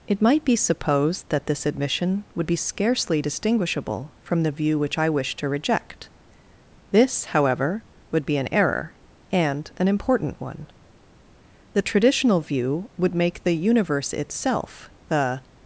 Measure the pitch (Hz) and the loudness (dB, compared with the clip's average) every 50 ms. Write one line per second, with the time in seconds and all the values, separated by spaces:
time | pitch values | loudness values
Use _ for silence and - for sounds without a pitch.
0 | _ - 202 196 208 226 285 311 - - 233 226 - - 170 - - - 143 139 | _ -2 0 4 4 4 4 4 4 2 2 2 2 0 0 0 2 0 2 4
1 | 143 156 180 - - - - 143 - - 147 - - 147 - 143 143 135 - - | 2 2 0 -2 -4 -2 -2 -2 0 -2 -4 -2 -2 -4 -2 -2 -4 -4 -2 -2
2 | 175 180 190 208 202 - - 175 165 160 170 160 - - - - 196 226 254 - | -2 -2 -2 -2 -6 -6 -6 -4 -2 -2 -2 -2 -2 -8 -4 -2 0 0 0 -2
3 | - - 170 151 139 147 - - - 214 233 220 180 165 - 151 127 - 107 98 | -2 -2 -2 -2 0 -2 -6 -2 0 0 0 0 0 -2 -4 -6 -4 -6 -6 -6
4 | 135 151 - - - - 170 170 160 156 143 156 151 151 156 147 147 143 - 165 | -8 -12 -16 -20 -6 -2 0 0 0 0 0 0 0 0 2 0 0 -2 -2 -2
5 | 160 160 156 143 131 - - - - 139 139 147 - - 233 - - - - - | 0 0 0 0 -2 -4 -6 -6 -4 -4 -4 -2 0 0 -2 -2 -2 -10 -20 -20
6 | - - - - - - - - - - - - - - - - - - - 208 | -20 -20 -20 -20 -20 -20 -20 -20 -20 -20 -20 -20 -20 -20 -20 -20 -8 2 4 4
7 | 254 254 - - - - - 156 143 131 127 - 135 151 190 226 - - - - | 4 4 0 -8 -8 -2 0 2 2 2 2 0 -2 -2 -2 -6 -10 -16 -20 -20
8 | - - - 160 135 - 147 143 131 - - 214 190 139 - - - 160 - - | -10 -2 -2 -2 0 0 -2 -2 -2 0 0 2 2 2 0 -2 -6 -8 -14 -20
9 | - - - _ - - - 185 165 147 139 143 156 - - - 180 190 202 202 | -20 -20 -20 _ -8 -2 0 2 2 2 -2 -4 -8 -12 -4 0 0 2 2 0
10 | - - 262 - 151 135 117 - 135 127 - 135 147 - - - - - - - | 0 0 0 0 0 -4 -6 -8 -12 -12 -10 -14 -16 -18 -20 -20 -20 -20 -20 -20
11 | - - - - - - - - - - - - - - - 208 - - - 202 | -20 -20 -20 -20 -20 -20 -20 -20 -20 -20 -20 -20 -20 -4 -4 -4 -4 0 2 4
12 | 214 254 - - - 247 202 170 151 - 143 131 120 131 143 165 196 - _ - | 4 4 4 4 2 4 2 2 0 -2 -2 -2 0 0 -2 -4 -6 -10 _ -2
13 | 175 180 175 170 175 175 170 - - 180 170 156 170 214 240 240 190 - 147 143 | -2 0 2 0 0 0 -2 -2 -2 -2 0 0 2 2 2 2 2 0 -2 -2
14 | 135 - - - 147 - - - - 269 233 143 - - - - - - - - | -2 -4 -6 -6 -6 -6 -8 -4 -4 -2 -2 -2 -4 -8 -14 -20 -20 -20 -20 -20
15 | - - 156 147 139 123 127 135 - - - - - | -6 -2 0 0 0 0 -2 -6 -10 -18 -20 -20 -20